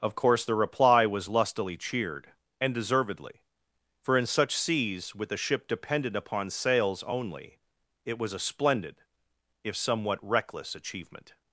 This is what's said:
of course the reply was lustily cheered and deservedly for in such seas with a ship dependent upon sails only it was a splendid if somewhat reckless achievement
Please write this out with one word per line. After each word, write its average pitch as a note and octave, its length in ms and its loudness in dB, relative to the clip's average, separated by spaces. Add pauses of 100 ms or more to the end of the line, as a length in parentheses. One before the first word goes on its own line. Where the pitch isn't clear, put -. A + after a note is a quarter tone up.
of A2 140 -2
course A#2+ 300 4
the A2+ 120 -2
reply A#2 520 6
was G2+ 200 -2
lustily G2+ 500 0
cheered E2+ 540 -6 (300)
and C3+ 120 0
deservedly A2 680 -2 (580)
for C3 160 2
in B2 100 2
such C#3+ 280 2
seas A2+ 580 -2
with G#2 200 -6
a G2+ 40 -4
ship - 300 -2
dependent B2+ 480 -2
upon G2 360 -4
sails G#2+ 520 0
only G2+ 560 -8 (460)
it A2+ 120 -6
was A2+ 160 -4
a F#2+ 60 -8
splendid A#2 640 0 (600)
if G#2 100 -4
somewhat G#2 480 -2
reckless G#2 540 -2
achievement - 560 -14 (200)